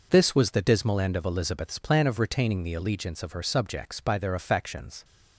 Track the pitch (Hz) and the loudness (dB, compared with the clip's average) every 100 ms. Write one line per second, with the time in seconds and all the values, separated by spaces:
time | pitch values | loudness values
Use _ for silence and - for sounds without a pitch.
0 | _ 180 - 139 120 107 98 110 110 101 | _ 4 6 2 2 2 4 4 4 0
1 | 95 90 87 87 87 - - - - 156 | 0 0 -2 -2 -2 -4 -8 -10 0 2
2 | 143 110 110 - 117 95 85 82 104 104 | 2 0 -2 0 0 -2 -2 -4 -2 -4
3 | 92 78 85 87 - 135 107 71 - - | -6 -8 -8 -8 -2 -2 -2 -8 -10 -6
4 | - 104 98 90 - 95 - 71 - - | -4 -2 -2 -4 0 -2 -2 -12 -12 -18
5 | _ _ _ | _ _ _